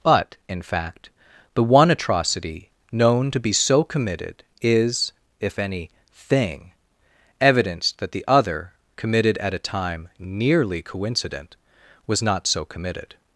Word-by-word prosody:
But, - - +4
in 90 -2 -7
fact, 85 -1 -7 0.5
the 120 - +3
one 135 +7 +8
atrocity, 95 - -1 0.2
known 120 +3 +3
to 135 - -1
be 110 -3 -2
so 135 +9 +5
committed, 125 - -6 0.2
is, 115 +1 +2 0.3
if - - -5
any 95 -5 -5 0.2
thing, 90 - -2 0.7
evidence 120 -11 +4
that - - -7
the - - -7
other, - - +2 0.2
committed 110 0 +1
at 100 -1 -3
a 90 - -4
time 90 -4 -6
nearly 100 - 0
coincident, 105 +8 -5 0.5
was 110 +1 0
not 100 -4 0
so - - +1
committed. 90 +2 -10
110 Hz, 130 wpm, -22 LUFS, 90-120 Hz, 0.7 s, one